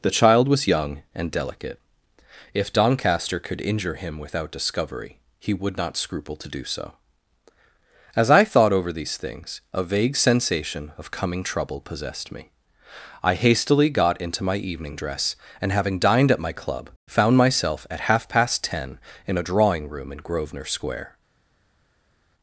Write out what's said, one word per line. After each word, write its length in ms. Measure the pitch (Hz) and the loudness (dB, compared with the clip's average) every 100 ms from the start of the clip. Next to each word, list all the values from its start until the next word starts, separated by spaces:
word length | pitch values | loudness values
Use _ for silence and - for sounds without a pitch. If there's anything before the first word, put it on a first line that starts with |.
The 100 | - | 0
child 360 | - 110 117 135 | 6 8 8 6
was 200 | 139 - | 2 4
young 360 | 82 73 76 _ | 2 0 -6 _
and 160 | - 82 | -8 -4
delicate; 500 | 80 67 - 64 - _ _ _ _ _ - - | -4 -6 -8 -10 -12 _ _ _ _ _ -20 -6
if 180 | - 98 | -4 0
Doncaster 640 | 110 113 131 98 85 - 87 | 4 4 4 2 0 -2 -6
could 240 | - 92 | -6 -6
injure 320 | 95 107 90 | -2 -2 -2
him 240 | 78 87 78 | -6 -8 -8
without 340 | 73 85 76 | -8 -6 -6
discovery, 680 | 69 - - 76 64 - - _ _ | -6 -4 -4 -6 -8 -12 -18 _ _
he 160 | - | -4
would 240 | 95 98 95 | -2 -4 -4
not 180 | 85 | -6
scruple 400 | - - 85 - 78 | -6 -6 -8 -8 -12
to 120 | 73 | -10
do 140 | 71 | -10
so. 320 | 64 - - _ _ _ _ _ _ _ _ _ _ _ _ | -8 -10 -10 _ _ _ _ _ _ _ _ _ _ _ _
As 160 | - 113 | 0 6
I 120 | 160 | 6
thought 300 | 214 127 107 | 6 4 6
over 180 | 98 87 | 4 0
these 240 | 80 73 - | -6 -8 -8
things, 440 | 69 57 - - _ | -10 -10 -14 -16 _
a 100 | - | -6
vague 340 | 87 101 120 139 | -2 0 0 2
sensation 760 | 131 120 - 82 - - 76 - | 2 2 0 -2 -4 -8 -10 -14
of 140 | - | -14
coming 320 | - 92 90 | -6 -4 -4
trouble 380 | 90 - 73 69 | -4 -4 -4 -8
possessed 500 | - 73 69 - - | -10 -10 -8 -10 -12
me. 180 | - - _ _ _ - - - - | -14 -16 _ _ _ -20 -20 -20 -2
I 140 | 92 | 0
hastily 560 | 92 117 113 - 143 151 | 4 4 4 4 4 4
got 280 | 131 85 85 | 4 2 2
into 240 | 87 - | -4 -2
my 120 | 92 | -2
evening 400 | 98 95 80 76 | -2 -4 -8 -8
dress, 400 | 73 73 69 - - - - | -8 -8 -4 -6 -6 -20 -6
and 100 | 98 | -2
having 280 | 98 98 95 | 0 0 2
dined 320 | 101 117 139 | 4 4 4
at 80 | - | 2
my 120 | 80 | -2
club, 380 | - - 64 - - _ | -6 -8 -8 -10 -20 _
found 300 | - 107 127 | 2 4 6
myself 480 | 127 127 80 76 - | 4 2 -2 -4 -8
at 180 | 80 - | -6 2
half 180 | 113 - | 0 2
past 360 | 117 120 - | 0 0 -2
ten 340 | - 80 65 65 - - - | -4 -6 -8 -12 -20 -14 -2
in 100 | 90 | -2
a 60 | |
drawing 440 | 85 95 107 85 73 | 0 4 4 2 -4
room 240 | 73 67 | -10 -10
in 60 | 69 | -12
Grosvenor 480 | - 82 73 71 | -6 -4 -4 -8
Square. 500 | 71 - 73 60 - _ _ _ _ _ _ _ _ _ _ _ _ _ | -8 -6 -6 -8 -12 _ _ _ _ _ _ _ _ _ _ _ _ _